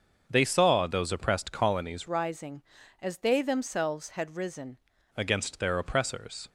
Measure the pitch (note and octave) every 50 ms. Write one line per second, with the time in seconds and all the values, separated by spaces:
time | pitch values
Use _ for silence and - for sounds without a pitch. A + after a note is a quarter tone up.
0 | _ _ _ _ _ _ - B2+ C#3 - - - F3+ F3+ C3+ G#2 F2+ E2+ E2 F#2
1 | F2 E2 F#2+ F2+ - - G2+ F#2 - - - - A#2 G#2+ G2 F2+ E2+ E2+ E2+ F2
2 | - E3+ E3+ E3+ E3+ E3 E3 - D#3+ C#3+ C#3+ C#3+ _ _ - - - - _ _
3 | - F#3+ E3+ - - A3+ B3+ C#4 C#4 C#4 C4 C4 B3 - - F#3 D#3+ D#3 D3+ D3+
4 | - - - F#3 D#3+ D#3 D#3 F3 F#3 F3+ - D#3 C3+ C3 B2 _ _ _ _ _
5 | _ _ _ - G#2 F#2+ G#2 G2 - - - - G#2 F#2 F2+ F2+ F2 - - C3+
6 | B2+ - - - - - - - - -